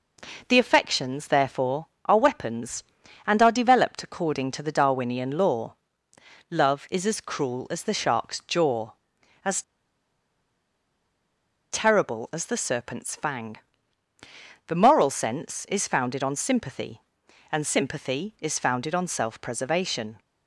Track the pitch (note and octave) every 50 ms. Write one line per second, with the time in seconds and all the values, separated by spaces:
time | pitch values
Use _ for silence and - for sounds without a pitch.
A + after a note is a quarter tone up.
0 | _ _ _ - - - - - - _ B3 B3 - - - D4+ - - - -
1 | C#3+ B2+ C3 C#3+ - - D3+ C#3+ C#3 C3 - - C3 B2+ C3 D3+ D#3+ _ _ _
2 | _ - G3 A3 A#3+ D4 - _ - - A#3 - A#3 - - - _ _ _ _
3 | _ - - - - - G#3+ G#3+ A3+ A#3 G#3+ B3+ A#3+ A#3 B3+ A#3 D3 - - -
4 | - _ - - F3 D#3 D3 C#3 C3 C3 B2+ - D3 D#3 D3 D3+ C#3+ C#3 C3+ C3
5 | B2+ A#2+ B2 B2+ B2+ C3 C#3 E3 G3 F3+ C3 A2+ A2+ A#2 - _ _ _ _ _
6 | _ _ _ _ _ - - - _ _ E3+ D#3+ D3 C3+ C#3+ C#3+ - - - F#3
7 | F3 A3 G#3+ - _ - - - D3 B2+ B2 B2+ A2+ - E3+ E3 - - G#3 -
8 | - D3 A#2+ A2+ - - - - _ - - F3 E3 D3 A#2+ A2+ A2 A2 - _
9 | _ _ _ _ _ _ _ _ _ G3 F#3+ - - _ _ _ _ _ _ _
10 | _ _ _ _ _ _ _ _ _ _ _ _ _ _ _ _ _ _ _ _
11 | _ _ _ _ _ _ _ _ _ _ _ _ _ _ - - - A3 A3 G3
12 | D3+ - A#2+ A2 A#2+ - - E3 - - - - - - C3 A#2+ - - B2 -
13 | - - - - - D3+ C#3 B2 A2 A2 A2 - _ _ _ _ _ _ _ _
14 | _ _ _ _ - - - - - - - _ _ - D#3+ E3+ G3+ B3+ D#4 C4+
15 | E3 C#3 - - - A2+ A#2 C#3+ - - - - - - F#3 G3+ - - - C#3+
16 | B2+ B2 B2 C3+ C#3 C3+ C#3+ - - - C4 A3+ - C#3 - - - - - -
17 | _ _ _ _ _ _ _ _ _ _ - D#3 D3+ - - E3+ C#3 B2+ - D3
18 | - - B2+ C#3 F3+ G#3+ _ _ D#3 D#3 - - - C#3+ B2 B2+ B2 D#3 E3 F3+
19 | F3+ E3 - - A#2 A2+ - - - - A#2+ - C3+ B2+ D#3+ F3+ F#3+ - - -
20 | A2+ G#2+ A2+ - _ _ _ _ _